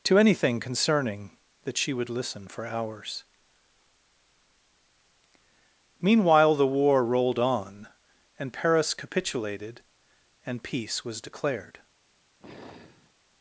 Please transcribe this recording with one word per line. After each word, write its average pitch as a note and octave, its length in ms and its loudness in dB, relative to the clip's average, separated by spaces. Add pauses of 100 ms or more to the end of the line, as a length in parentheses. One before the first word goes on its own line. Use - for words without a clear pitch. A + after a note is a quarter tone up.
To F#3+ 120 6
anything E3+ 420 4
concerning A#2+ 760 -2 (260)
that B2+ 140 -6
she - 160 -4
would A#2+ 160 -4
listen A#2 380 -8
for A2+ 180 -12
hours. A2+ 580 -8 (2750)
Meanwhile E3 540 6
the C#3 120 4
war C#3 380 4
rolled B2 320 0
on, G#2 500 -2 (520)
and C3+ 120 -8
Paris E3 440 0
capitulated, G#2+ 880 -6 (600)
and B2 200 -8
peace - 420 -8
was A2 160 -8
declared. - 600 -8 (1600)